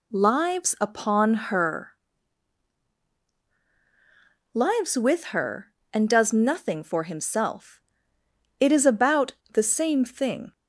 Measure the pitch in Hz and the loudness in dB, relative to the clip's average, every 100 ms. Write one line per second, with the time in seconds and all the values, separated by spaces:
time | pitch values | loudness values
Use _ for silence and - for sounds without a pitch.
0 | _ 196 202 269 349 359 359 - 208 - | _ 0 2 2 -2 -2 -6 -4 -6 -4
1 | 220 208 214 220 - 185 165 - - _ | 0 2 2 0 -2 -2 0 -4 -12 _
2 | _ _ _ _ _ _ _ _ _ _ | _ _ _ _ _ _ _ _ _ _
3 | _ _ _ _ _ _ _ _ _ _ | _ _ _ _ _ _ _ _ _ _
4 | _ _ _ _ _ 226 294 466 381 254 | _ _ _ _ _ -2 0 0 -2 0
5 | 233 339 - 185 127 101 - _ _ 220 | 0 0 -2 -4 -4 -8 -16 _ _ -2
6 | 214 233 220 220 233 339 - 160 156 165 | 2 4 4 2 0 -2 -6 -8 -4 -6
7 | 160 156 - 214 208 - - - _ _ | -4 -8 -6 -4 -4 -6 -18 -20 _ _
8 | _ _ _ _ _ _ 269 302 269 208 | _ _ _ _ _ _ 4 6 4 4
9 | 254 302 277 _ _ - 214 - 320 285 | 2 2 -2 _ _ -2 0 -2 0 0
10 | 247 - 262 - - _ | -2 -4 -4 -4 -12 _